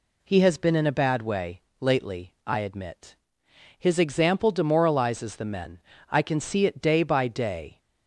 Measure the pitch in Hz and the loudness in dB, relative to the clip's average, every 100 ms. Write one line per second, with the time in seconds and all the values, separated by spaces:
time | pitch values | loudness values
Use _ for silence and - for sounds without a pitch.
0 | _ _ _ 190 185 156 170 160 151 131 | _ _ _ 4 4 4 0 2 2 2
1 | 135 127 110 101 87 90 _ _ 131 131 | 0 0 -2 -4 -4 -10 _ _ 0 0
2 | 104 90 90 _ - 113 101 98 92 - | -2 -10 -10 _ -6 -4 -4 -8 -12 -14
3 | - _ _ _ _ _ - _ 180 170 | -20 _ _ _ _ _ -20 _ 0 2
4 | 160 151 160 190 226 180 156 156 165 143 | 0 2 0 2 0 0 2 4 4 2
5 | 120 117 113 - 107 98 82 87 _ - | 0 -2 -8 -8 -8 -6 -10 -16 _ -20
6 | - 147 156 156 - 202 196 - 156 160 | -2 -2 0 -4 -2 0 0 0 0 0
7 | 156 143 127 113 113 87 73 - _ _ | 2 0 0 -4 -4 -6 -12 -20 _ _